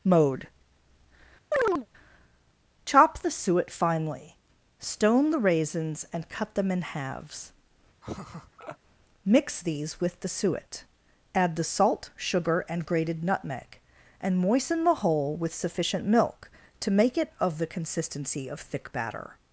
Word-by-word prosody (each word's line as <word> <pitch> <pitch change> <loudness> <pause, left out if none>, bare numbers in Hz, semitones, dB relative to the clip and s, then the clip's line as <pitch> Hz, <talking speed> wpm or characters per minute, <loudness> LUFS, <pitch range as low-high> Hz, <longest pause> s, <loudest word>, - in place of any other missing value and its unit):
Mode. 155 -8 +4 2.4
Chop 300 +3 +8
the 345 - -2
suet 180 - +1
finely; 160 -3 -2 0.4
stone 245 +8 +3
the 320 - +1
raisins 160 - 0
and 170 -1 -7
cut 215 -1 -6
them 195 -2 +1
in 180 -1 -1
halves; 150 -1 -8 1.7
mix 245 - +4
these 155 -2 -5
with 175 0 -2
the - - -6
suet, 185 0 -3 0.5
add 180 -4 +2
the 165 - -1
salt, 195 +6 +1
sugar, 170 -2 0
and 170 0 -4
grated 165 0 -2
nutmeg, 195 +2 -3 0.4
and 185 -1 0
moisten 265 - +2
the 340 -7 +4
whole 150 -5 +1
with 165 0 -4
sufficient 175 +4 -2
milk 230 +2 +2 0.3
to 220 - -2
make 210 +7 +4
it 320 -3 -1
of 165 -3 0
the 165 - -1
consistency 155 -6 -5
of - - -9
thick - - -9
batter. - - -6
175 Hz, 125 wpm, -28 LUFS, 160-205 Hz, 2.4 s, Chop